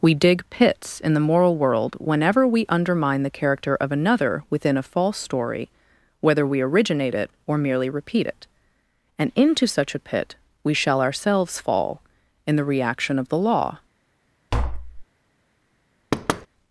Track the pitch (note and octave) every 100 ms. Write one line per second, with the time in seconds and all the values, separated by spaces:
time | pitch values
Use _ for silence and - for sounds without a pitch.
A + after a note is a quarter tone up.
0 | E3 D3+ F3 F3+ - - A#3+ - - -
1 | D#3+ D3+ D3+ E3+ F3+ D#3+ C#3 A2+ A#2 -
2 | - D3+ D#3+ A#3 C4 A3+ G#3+ E3+ F3 F3
3 | C#3+ C#3 C#3 - C#3+ C#3 - C#3 C#3 C#3+
4 | E3+ A#3+ C3 F2+ - D3+ D3+ C3+ - F3
5 | F#3+ G#3 - C3 A#2 A2+ B2 _ _ _
6 | _ _ D#3 D3+ C#3 C#3 C3 F3+ A3+ D3
7 | C3 G#2 - _ - D3+ C#3 C3 C3 C#3+
8 | - A3+ - - - _ _ _ _ _
9 | _ - D3 - D4 D#4 B3+ - C#3+ C3+
10 | - G#2+ - - _ _ D3 D3+ D#3 C3+
11 | C3 C#3+ G#3 G3 F3 - - F#2+ - -
12 | _ _ _ _ - D3 C#3+ C3+ A#2+ B2
13 | - C#3 B2+ D#3 G#3+ F#3 C2 - _ _
14 | _ _ _ _ _ - - - - -
15 | - _ _ _ _ _ _ _ _ _
16 | _ - - - - _ _